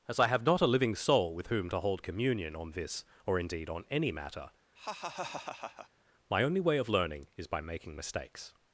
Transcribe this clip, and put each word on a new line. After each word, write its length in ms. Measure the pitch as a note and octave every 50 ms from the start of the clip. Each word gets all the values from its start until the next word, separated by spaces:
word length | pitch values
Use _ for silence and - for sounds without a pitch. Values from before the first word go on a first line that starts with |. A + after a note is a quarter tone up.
| _
As 120 | - A#2 -
I 80 | A#2+
have 160 | A2+ B2+ A#2+ A2+
not 180 | D3 F3 F3+
a 60 | F3+
living 280 | C3 A#2+ C3 C3 A#2 G2+
soul 400 | - - - D3 A#2 F2+ E2+ E2
with 120 | E2+ -
whom 220 | - A#2+ G#2+ F2+ F2
to 100 | F#2 F2+
hold 220 | E2 G2+ F#2+ F#2
communion 540 | - - E2+ G2+ A#2+ C3+ B2 G#2 E2+ D#2+ D#2
on 160 | D#2+ E2 E2
this 340 | D#2 F2 D#2+ - - - - _ - - -
or 120 | - F#2 F2+
indeed 300 | F2 E2+ E2+ E2 D#2+ D#2
on 160 | E2 E2+ - _
any 220 | C#3 D3+ E3 B2
matter, 380 | E2 D2+ C#2+ C#2+ - E2 C2+ C2+ _ _ _ _ _ - - G#3+ G#3 - - E3+ - - F3 - - C#3+ - - - - - - - - - _ _ _ _ _ _ _ _ _
my 140 | G2+ F#2 A#2
only 160 | D3 F3 G3
way 180 | F3 E3+ D3+ C#3+
of 120 | A#2+ A2+
learning 360 | G#2+ F#2+ F2 E2 D2+ C#2+ C#2 _ _
is 120 | - E2+
by 120 | - E2+ D#2
making 360 | D#2 D#2+ E2+ E2 - E2+ D2+
mistakes. 580 | D2 C#2+ - - - C2+ - _ - - - _ _ _ _